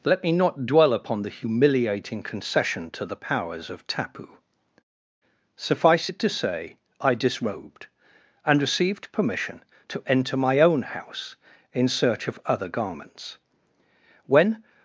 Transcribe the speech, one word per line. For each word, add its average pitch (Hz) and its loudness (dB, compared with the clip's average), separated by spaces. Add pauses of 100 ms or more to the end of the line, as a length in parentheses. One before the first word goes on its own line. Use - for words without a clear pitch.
Let 175 2
me 170 0
not 170 0
dwell 143 6
upon 107 -2
the 104 -4
humiliating 117 0
concession 104 -4
to - -8
the 85 -8
powers 85 -6
of 90 -14
tapu. - -10 (1200)
Suffice 160 2
it 180 -10
to 214 0
say, 85 -6 (240)
I 131 2
disrobed, 110 -4 (580)
and 147 4
received 180 -2
permission - -4 (240)
to - -10
enter 131 2
my 135 2
own 156 6
house - -12 (360)
in 127 2
search 123 0
of 120 -8
other 98 -2
garments. 87 -8 (880)
When 190 4 (220)